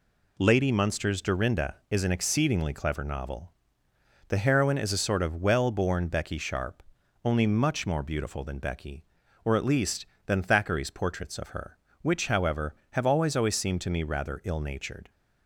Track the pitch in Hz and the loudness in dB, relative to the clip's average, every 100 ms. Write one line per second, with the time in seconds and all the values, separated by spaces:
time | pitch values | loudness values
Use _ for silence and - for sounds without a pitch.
0 | _ _ _ - 95 123 135 110 104 - | _ _ _ 2 6 6 4 4 2 0
1 | 101 95 - 92 117 107 69 - _ 104 | -2 0 0 2 2 0 -2 -8 _ 0
2 | 92 90 - - 156 98 78 69 78 73 | 2 0 0 0 2 2 0 -2 -4 -2
3 | 71 69 65 58 87 _ _ _ _ _ | -4 -6 -6 -10 -12 _ _ _ _ _
4 | _ _ _ 101 117 135 139 139 104 95 | _ _ _ 0 4 4 4 0 -2 -2
5 | - 98 85 85 95 123 123 101 92 90 | 0 0 0 0 2 4 2 2 2 2
6 | 87 82 - 76 - 67 65 - - _ | 0 -2 -4 -6 -4 -4 -6 -10 -20 _
7 | _ _ 120 117 110 107 143 - 104 80 | _ _ 0 2 4 4 2 0 -4 -4
8 | 69 76 65 71 67 71 71 62 71 69 | -2 -6 -6 -8 -8 -6 -6 -8 -12 -16
9 | _ _ _ _ 113 113 123 143 95 - | _ _ _ _ 0 2 2 0 0 -6
10 | - _ - 98 92 107 107 80 69 - | -12 _ -2 -2 4 2 2 -4 -4 -4
11 | 92 - - - - - - _ _ _ | -4 -4 -12 -10 -10 -10 -12 _ _ _
12 | 147 175 - 104 87 78 76 - _ - | -4 -2 0 0 2 0 -4 -8 _ -2
13 | 127 147 160 135 110 - 95 90 95 85 | 2 2 2 2 0 0 -2 -2 0 -2
14 | 78 71 71 67 101 78 73 69 - - | -2 -4 -4 -6 -4 -4 -4 -6 -10 -12
15 | - _ _ _ | -18 _ _ _